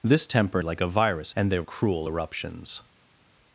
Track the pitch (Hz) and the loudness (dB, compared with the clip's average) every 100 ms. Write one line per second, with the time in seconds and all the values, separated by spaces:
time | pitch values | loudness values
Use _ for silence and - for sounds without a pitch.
0 | 113 156 - 123 101 92 82 85 90 98 | 4 2 4 2 4 0 -2 -2 0 2
1 | 110 82 76 - 101 92 80 - 110 85 | 2 0 -4 0 0 0 -2 -2 0 0
2 | 78 82 80 - 82 82 - - - _ | -2 -4 -4 -8 -10 -10 -8 -10 -12 _
3 | _ _ _ _ _ | _ _ _ _ _